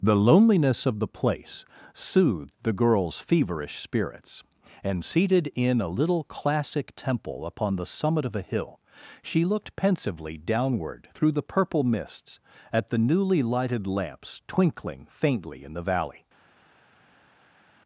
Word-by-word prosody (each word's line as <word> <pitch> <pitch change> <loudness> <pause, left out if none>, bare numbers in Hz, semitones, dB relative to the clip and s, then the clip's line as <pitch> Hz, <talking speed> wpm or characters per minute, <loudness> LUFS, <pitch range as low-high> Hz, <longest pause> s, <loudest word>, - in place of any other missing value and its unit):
The 105 +1 +5
loneliness 145 - +6
of 120 -5 +1
the 110 +1 -1
place - - -3 0.3
soothed 90 - +1
the 115 - +1
girl's 100 -5 +2
feverish 90 - 0
spirits; - - -5 0.4
and, 95 -3 -2
seated 180 -3 +3
in 125 -1 +2
a 105 - -1
little 155 - 0
classic 145 -1 -3
temple 130 -3 -5
upon 105 -5 -2
the 90 -1 -4
summit 155 - -1
of 125 - -5
a 105 - -2
hill, - - -5 0.4
she 165 +1 +1
looked 210 +3 -2
pensively 85 - -2
downward 115 +8 -2
through 155 0 +2
the 145 - -1
purple 175 -6 0
mists 115 -4 -4 0.3
at 115 0 0
the 120 - -2
newly 170 +8 +3
lighted 125 -3 -1
lamps 95 -1 -5
twinkling 185 -4 -1
faintly 110 - -2
in 75 - -14
the 85 - -6
valley. - - -3
125 Hz, 140 wpm, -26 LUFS, 100-155 Hz, 0.4 s, loneliness